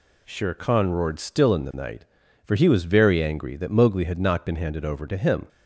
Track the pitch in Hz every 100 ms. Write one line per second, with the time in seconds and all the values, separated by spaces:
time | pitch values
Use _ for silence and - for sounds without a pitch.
0 | _ _ - - 98 85 - 117 98 85
1 | 82 80 - - 135 87 67 64 64 57
2 | _ _ _ _ _ 104 175 107 82 104
3 | 107 87 78 76 64 71 90 107 120 95
4 | 87 87 95 87 - 82 80 78 76 71
5 | 76 98 151 87 - _